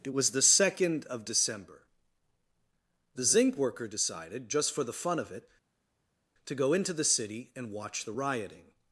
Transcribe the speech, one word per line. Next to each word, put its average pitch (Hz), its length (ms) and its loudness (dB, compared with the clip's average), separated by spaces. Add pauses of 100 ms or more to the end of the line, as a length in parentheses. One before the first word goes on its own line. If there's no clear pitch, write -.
It 135 120 -8
was 135 180 2
the 131 100 0
second 175 640 4
of 117 200 -10
December. 101 600 -2 (1300)
The 123 100 -4
zinc 254 320 6
worker 123 300 0
decided, 101 600 -6
just 147 240 0
for 147 100 -2
the 117 100 -4
fun 175 260 -2
of 104 120 -8
it, 92 180 -14 (960)
to - 80 -6
go 135 200 4
into 185 180 0
the 156 120 -2
city 113 520 -2
and 120 160 -10
watch 104 340 -8
the 113 80 -8
rioting. 120 640 -6 (180)